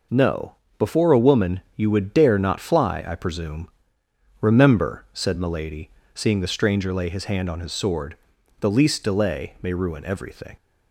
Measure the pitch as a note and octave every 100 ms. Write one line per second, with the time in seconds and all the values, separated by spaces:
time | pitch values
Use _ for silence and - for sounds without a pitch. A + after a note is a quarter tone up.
0 | _ A#2+ B2 G1+ - _ _ _ G#2+ D#3+
1 | E3+ B2+ B2 C3+ F2+ F#2 _ - G#2+ G#2
2 | G2 D#3+ D3 G2+ F#2+ - - E3 A2 D#2+
3 | F2 E2+ F#2 E2 D#2+ D#2 E2+ _ _ _
4 | _ _ _ _ G#2+ A2+ C#3+ G#2+ B1 -
5 | _ - G2 F2+ F2 E2 D#2 D#2 D#2+ _
6 | _ - A#2 G2+ F2+ - G#2+ G2+ F#2 F#2
7 | F2 F#2 - G2 F2+ E2 E2+ - G#2+ E2
8 | D2 - _ _ _ _ G#2 G#2+ D3 -
9 | A2 G2 G#2 C#2+ C#2+ - F2+ F2 F2+ D2
10 | - G2 - - - - _ _ _